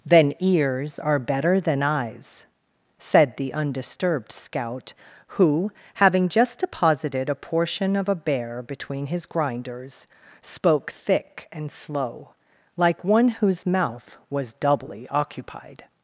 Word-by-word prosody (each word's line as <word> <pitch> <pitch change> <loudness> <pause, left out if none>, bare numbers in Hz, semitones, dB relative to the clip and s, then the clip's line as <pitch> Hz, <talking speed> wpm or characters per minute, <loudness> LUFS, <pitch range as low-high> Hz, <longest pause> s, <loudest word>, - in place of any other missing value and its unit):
"Then 160 -4 +7
ears 150 -6 +1
are 150 -2 +1
better 140 +9 +2
than 155 -6 0
eyes," 140 -6 -3 0.5
said 140 -5 +4
the 135 -2 -4
undisturbed 145 - -3
scout, 120 +2 -7 0.4
who, 180 +2 +3 0.2
having 185 -2 +5
just 235 +7 +2
deposited 150 - 0
a 145 - 0
portion 170 +6 -1
of 200 0 -1
a 200 - +3
bear 125 -7 -3
between 140 +2 -7
his 170 +2 -4
grinders, 130 -3 -5 0.3
spoke - - +1
thick - - -2
and 155 -2 -8
slow, 140 -5 -6 0.4
like 175 0 +2
one 220 +6 +5
whose 205 -7 0
mouth 180 -11 -2
was 140 -5 -4
doubly 130 -5 -1
occupied. 145 +1 -5
150 Hz, 125 wpm, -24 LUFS, 135-180 Hz, 0.5 s, Then